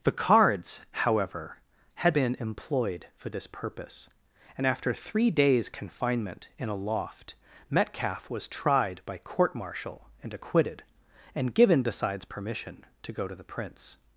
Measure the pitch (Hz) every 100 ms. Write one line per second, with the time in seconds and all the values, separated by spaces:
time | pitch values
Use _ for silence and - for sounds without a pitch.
0 | - - - 220 180 98 - - - -
1 | 123 110 95 85 78 - _ _ _ -
2 | 170 151 127 123 113 110 - 139 110 85
3 | - _ 113 98 - - 110 - 85 -
4 | - _ _ _ - - 135 127 131 113
5 | - 214 233 147 143 127 107 - 98 -
6 | 123 120 101 - - - 117 101 101 107
7 | 92 - - - _ - - 147 214 -
8 | 110 95 - 113 - - 151 139 104 92
9 | - 92 - - 180 120 90 - - -
10 | - - 110 104 - 170 120 - - _
11 | _ - - - 127 117 233 151 117 -
12 | 104 98 - - 101 110 - 90 - _
13 | - 113 95 95 - - 101 - - -
14 | _